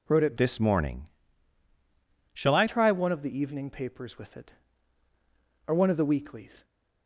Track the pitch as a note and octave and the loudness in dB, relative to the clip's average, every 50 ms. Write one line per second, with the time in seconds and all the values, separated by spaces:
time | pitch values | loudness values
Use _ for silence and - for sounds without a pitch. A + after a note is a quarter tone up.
0 | _ _ D3+ D#3 D3+ D3 A#2+ - B2 B2+ - - A2 A2 G2+ F2+ D2+ C2+ B1 B1+ | _ _ 2 2 2 0 2 0 0 0 2 0 2 2 2 2 0 -2 -6 -10
1 | - - _ _ _ _ _ _ _ _ _ _ _ _ _ _ _ _ _ _ | -14 -18 _ _ _ _ _ _ _ _ _ _ _ _ _ _ _ _ _ _
2 | _ _ _ _ _ _ _ - - C#3 C#3+ F3 G#3+ A3 - A#3+ A3+ A3 G3+ F3+ | _ _ _ _ _ _ _ -2 2 2 4 4 2 2 2 2 4 4 4 2
3 | F3+ F3+ F3+ D3+ C#3+ C3+ A2 C3 C#3+ C3+ D3 C#3 C#3 C#3 - - C3 A#2+ - - | 0 -2 -2 -2 -4 -6 -4 -4 -4 -4 -4 -8 -10 -10 -8 -8 -8 -8 -8 -10
4 | B2+ A2+ - - G#2+ - - - - - _ _ _ _ _ _ _ _ _ _ | -14 -14 -12 -16 -18 -16 -16 -20 -20 -20 _ _ _ _ _ _ _ _ _ _
5 | _ _ _ _ _ _ _ _ _ _ _ _ _ - D#3 E3+ F#3+ F#3+ F3 D3+ | _ _ _ _ _ _ _ _ _ _ _ _ _ -2 0 2 2 2 2 0
6 | D#3 C#3+ D3+ C#3 C#3+ - - A2+ G2 F2+ - - _ _ _ _ _ _ _ _ | 2 0 0 -2 -2 -8 -16 -18 -18 -18 -20 -20 _ _ _ _ _ _ _ _
7 | _ | _